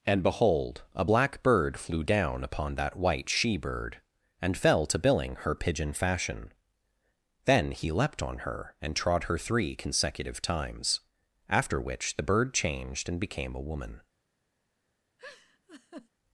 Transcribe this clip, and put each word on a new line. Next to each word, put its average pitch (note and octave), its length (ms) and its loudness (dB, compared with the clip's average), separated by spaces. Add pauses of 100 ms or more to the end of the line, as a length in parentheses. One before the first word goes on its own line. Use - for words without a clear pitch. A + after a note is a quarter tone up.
And G2+ 180 4
behold, E2+ 600 2 (120)
a F#2 100 2
black A2+ 400 4
bird F2 340 4
flew E2 260 -2
down D2+ 400 2
upon C#2+ 320 -2
that C#2+ 220 -2
white E2+ 320 0
she A2+ 280 2
bird A#1+ 440 -4 (400)
and F2+ 160 0
fell F#2+ 300 4
to - 120 0
billing D2+ 380 2
her - 180 -2
pigeon D2+ 380 -2
fashion, E2 600 -2 (920)
then G2+ 260 4
he D#2 200 -6
leapt A2 300 -2
on C2 180 -6
her - 400 -8
and D2+ 160 -4
trod F2 280 2
her E2 160 -2
three G2 360 -2
consecutive C2+ 640 -4
times, C2 640 -2 (480)
after F#2 320 2
which B1+ 340 -6
the - 80 -2
bird A2+ 300 2
changed C2 560 -4
and F2 100 -2
became C2 360 -4
a C2 60 -6
woman. C#2 420 -8 (2250)